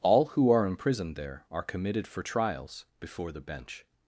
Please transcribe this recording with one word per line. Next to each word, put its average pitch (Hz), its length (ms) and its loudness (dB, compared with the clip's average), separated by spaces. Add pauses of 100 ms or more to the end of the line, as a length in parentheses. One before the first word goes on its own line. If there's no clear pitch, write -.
All 110 220 6
who 139 240 4
are 117 160 6
imprisoned 92 500 -2
there 71 360 -8
are 80 100 -4
committed 98 460 -4
for - 160 -8
trials 87 640 -4 (160)
before 82 320 -8
the 73 80 -10
Bench. 67 440 -12 (220)